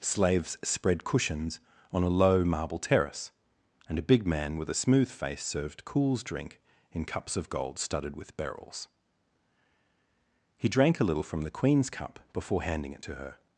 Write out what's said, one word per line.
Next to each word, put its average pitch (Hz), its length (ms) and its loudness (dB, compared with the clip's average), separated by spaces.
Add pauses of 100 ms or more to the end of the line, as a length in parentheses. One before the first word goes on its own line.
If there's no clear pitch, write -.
Slaves 92 600 2
spread - 400 0
cushions 82 560 -2 (340)
on 90 80 2
a 90 80 4
low, 92 340 6
marble 82 360 0
terrace, - 520 0 (560)
and - 120 -4
a - 40 -6
big 117 220 4
man 78 320 -2
with 78 120 -4
a 82 40 -2
smooth 127 360 4
face 71 340 -6
served - 420 -6
cools 135 380 -2
drink - 360 -10 (320)
in 82 140 -4
cups - 320 -6
of 82 120 -6
gold 67 280 -6
studded 73 380 -6
with 76 200 -16
beryls. - 520 -10 (1700)
He - 100 -2
drank 135 320 4
a - 40 4
little 78 200 2
from 78 180 -4
the 78 100 -6
Queen's 139 400 2
cup - 280 -10 (140)
before 92 300 -2
handing 78 300 -4
it - 100 -16
to 71 120 -12
her. 69 240 -14 (180)